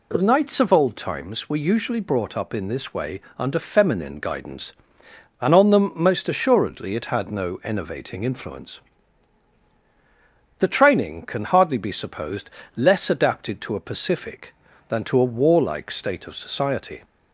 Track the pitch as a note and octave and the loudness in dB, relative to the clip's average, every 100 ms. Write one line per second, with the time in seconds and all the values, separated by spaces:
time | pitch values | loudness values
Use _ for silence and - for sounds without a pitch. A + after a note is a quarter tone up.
0 | _ - G3 C#4 D4 - A#3 F3+ C3+ - | _ 0 2 2 0 0 4 4 4 -2
1 | - C#2+ D#2+ A2+ - D3+ D3+ A3 - A#3 | -8 -6 -8 -10 -4 -2 0 0 0 -4
2 | G3 C3 G2+ A2 F#2+ A2+ F#2+ C3 - F2+ | 0 0 0 -4 -4 -4 -4 -6 -6 -6
3 | D2+ F#2 - - C3 E3 - G#3 G3+ G2+ | -6 -8 -12 -4 -2 -2 2 4 4 0
4 | C#2+ D2 F2+ C#2+ C#2 C#2 - _ _ _ | -4 -6 -6 -6 -8 -12 -14 _ _ _
5 | - - _ _ B2 E3+ G#3 G3+ G3+ E3 | -20 -20 _ _ 6 6 8 6 4 2
6 | F3 F3+ - D3 - A#3+ G2+ B1+ F2+ A2 | 0 2 -4 -2 2 2 2 -4 -6 -6
7 | - A#2+ G2 G#2 F2+ F#2 - G#2+ D2+ D2+ | -2 -4 -2 -4 -4 -4 -4 -4 -4 -10
8 | - F#2+ A#2+ B2+ - C2+ - - _ _ | -10 -6 -4 -4 -10 -12 -16 -20 _ _
9 | _ _ _ _ _ _ _ _ _ _ | _ _ _ _ _ _ _ _ _ _
10 | _ _ _ _ _ _ F#3 - C#4+ A3 | _ _ _ _ _ _ -2 6 6 6
11 | F2 E2 - A#2 G#2 F#3 F3+ B2 G2 - | 0 -8 -8 -8 2 4 4 2 -4 -6
12 | - - D#2 G2+ - - - - D3 F#3+ | -8 -8 -6 -6 -10 -20 -14 2 4 4
13 | - D#3 C#3 - - G2 - G2+ - A2+ | 0 2 2 0 -8 -8 -6 -6 -6 -8
14 | - E3+ - - - _ _ _ _ A2+ | -4 -4 -4 -14 -20 _ _ _ _ -4
15 | G#2 C3 B2+ A#2 D3 E3+ G#2 D2+ - - | 2 2 2 2 4 4 2 -4 -8 -8
16 | - F2 - - - - C#3 B2+ - - | -6 -6 -10 -14 -10 -4 -2 -2 -6 -16
17 | _ _ _ | _ _ _